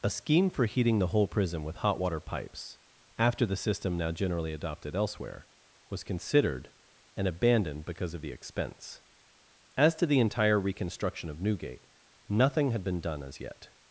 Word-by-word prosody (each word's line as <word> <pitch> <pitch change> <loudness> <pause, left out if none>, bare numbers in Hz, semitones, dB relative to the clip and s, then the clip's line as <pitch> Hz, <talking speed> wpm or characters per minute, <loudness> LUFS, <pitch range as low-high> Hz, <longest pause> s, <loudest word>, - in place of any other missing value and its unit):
A 100 - +2
scheme 165 - +3
for 130 -8 +1
heating 115 0 +3
the 90 -3 +1
whole 105 -2 +4
prison 90 -6 -1
with 80 +3 -7
hot 105 - +1
water 90 -4 -2
pipes, - - -8 0.4
after 120 +1 +3
the 95 -3 -2
system 95 -3 -1
now 85 -1 -1
generally 85 -3 -2
adopted 75 0 -7
elsewhere, 105 +1 -4 0.4
was - - -7
considered, 90 - +1 0.5
and 95 - 0
abandoned 90 -5 +2
because 85 0 -6
of 85 -3 -9
the 75 -2 -7
expense. - - -8 0.7
As 155 +4 +6
to 175 - +2
the 145 -4 +4
entire 105 -2 +4
reconstruction 95 -4 -4
of 75 +3 -11
Newgate, 95 -11 -3 0.4
nothing 130 +5 +3
had 110 -5 -2
been 90 -2 -2
done 75 -4 -5
as 70 0 -12
yet. - - -12
95 Hz, 170 wpm, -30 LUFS, 85-115 Hz, 0.7 s, As